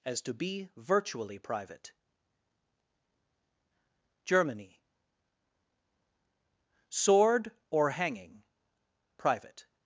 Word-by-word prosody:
as 125 -2 -3
to 125 - -7
be 190 - -6
virtually 115 - -1
private. - - -9 2.3
Germany 120 - +1 2.1
Sword 220 +3 +5 0.2
or 150 -2 +3
hanging, 180 - -5 0.7
private. - - -2
165 Hz, 60 wpm, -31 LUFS, -, 2.3 s, Sword